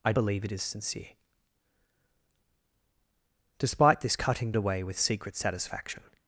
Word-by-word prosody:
I 110 -3 +3
believe 100 -6 0
it 105 - -5
is 95 -1 -5
sincere." 105 +1 -5 2.5
Despite - - +6
this - - +1
cutting 115 -3 -1
away 100 -3 0
with 95 0 -8
secret 100 -4 0
satisfaction. 95 -2 -4
100 Hz, 115 wpm, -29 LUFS, 95-110 Hz, 2.5 s, Despite